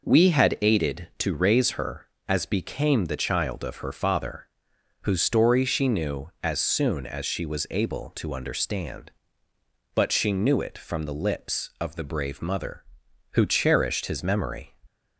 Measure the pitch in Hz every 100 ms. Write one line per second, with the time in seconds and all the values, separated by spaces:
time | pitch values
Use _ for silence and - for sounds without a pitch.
0 | - 139 185 151 98 - 107 107 78 73
1 | 87 _ 104 76 92 120 120 - - -
2 | - _ - 95 - 98 - - 151 131
3 | 82 78 - 92 71 57 64 - 67 -
4 | 98 95 62 - - _ _ _ _ _
5 | - 92 - 113 117 127 131 - 135 101
6 | 76 69 73 _ 82 78 - - 139 78
7 | 64 71 69 - 80 76 - 92 110 65
8 | 58 - 80 65 64 60 - 101 76 52
9 | - _ _ _ _ _ _ _ _ -
10 | 101 - 110 95 113 123 52 - - 82
11 | 73 73 98 87 - - - _ 82 80
12 | 71 76 69 69 85 95 76 - - -
13 | _ _ _ - 107 - 156 135 64 -
14 | - 69 87 104 67 57 - _ - _
15 | _